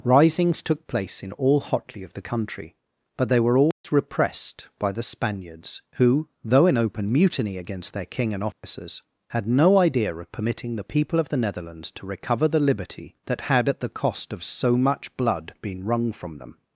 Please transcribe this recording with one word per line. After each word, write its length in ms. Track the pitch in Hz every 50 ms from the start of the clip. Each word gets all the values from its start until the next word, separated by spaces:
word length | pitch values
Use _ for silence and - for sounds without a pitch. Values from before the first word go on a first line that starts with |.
| -
Risings 600 | 123 127 139 156 165 - - 175 175 170 - -
took 240 | - 156 - _
place 340 | - - 110 98 - - -
in 100 | - 95 -
all 260 | - - 131 143 143
hotly 420 | - - - 117 _ - - 101
of 120 | 92 87 _
the 100 | 104 -
country, 520 | - 120 117 107 101 - - 87 82 _ _ _ _ _ _ _ _ _
but 120 | - 131 104
they 100 | 123 120
were 180 | 117 120 123
always 340 | 131 143 160 - _ - -
repressed 760 | 147 143 135 _ - - 143 - - - - - - - - _ _ _
by 120 | 104 101
the 120 | 98 110 113
Spaniards; 800 | - - _ 127 110 104 95 90 85 80 82 - - - - _ _ _
who, 300 | - 127 120 127 151 156 _ _ _ -
though 220 | 113 123 135 165
in 100 | 185 139
open 380 | 117 117 107 - - 101 104 120
mutiny 460 | 147 190 180 - - 117 101 95 92
against 340 | 90 95 98 92 87 - -
their 140 | 104 92
king 260 | _ - - 123 110 104
and 100 | 98 101
officers, 600 | 107 - _ - - - - 92 87 - - _ _ _ _ _ _
had 160 | - 117 98
no 320 | 107 123 135 151 185 202
idea 380 | 196 180 165 123 127 107 92 82
of 160 | 82 87 _
permitting 440 | - - 110 117 113 - - 120 117
the 160 | 110 - -
people 280 | - 151 151 - - 165
of 100 | 156 -
the 80 | -
Netherlands 540 | 131 117 104 95 98 85 85 82 82 78 -
to 160 | _ - -
recover 400 | 95 98 - - - 120 117 151
the 120 | 156 156 156
liberty 560 | 147 139 135 - 92 - - - - - _ _ _
that 160 | - 123 -
had 280 | - - 139 127 117 139
at 100 | 131 _
the 100 | - 113
cost 440 | _ - - 131 - - - _ 110
of 100 | 90 -
so 320 | - - - - 123 123
much 400 | 123 127 135 139 - - - _
blood 360 | - 127 120 95 82 80 87 - _
been 220 | - 104 92 92 92
wrung 280 | 107 120 117 117 117
from 280 | 104 - - 85 78 69
them. 180 | 62 60 - _ _ _ _